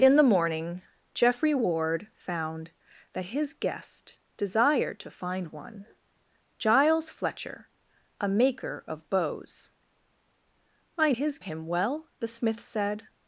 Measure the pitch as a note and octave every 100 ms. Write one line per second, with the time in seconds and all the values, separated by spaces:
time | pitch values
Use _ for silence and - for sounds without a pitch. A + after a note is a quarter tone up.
0 | C4 C#4+ C#4 F#3+ E3 D#3+ E3 F3+ _ _
1 | _ - A#3+ B3 D4+ C#4+ G3+ E3 D#3+ E3
2 | G#3 _ - E3+ D#3+ D#3+ D#3+ _ _ -
3 | _ F#3 F3+ B3 C#4+ - F3+ - - -
4 | - - _ - G3+ G#3+ C4 D4 D#3 -
5 | E3 - F3+ F#3 E3+ D#3 - - G3+ _
6 | _ _ _ _ _ _ A3 A#3+ D4+ D#4+
7 | D#4+ - F3 - - - - _ _ _
8 | _ _ G3 G3 C4 - C#3 C#3 - D#3
9 | _ F#3+ D#3 - - - - _ _ _
10 | _ _ _ _ _ _ _ _ _ -
11 | D#4 A3+ D4+ C#4+ G3 D#3+ D#3+ F3 G#3 D4+
12 | D#4+ _ A3+ - A3+ A3 - A3 G3+ G#3+
13 | - _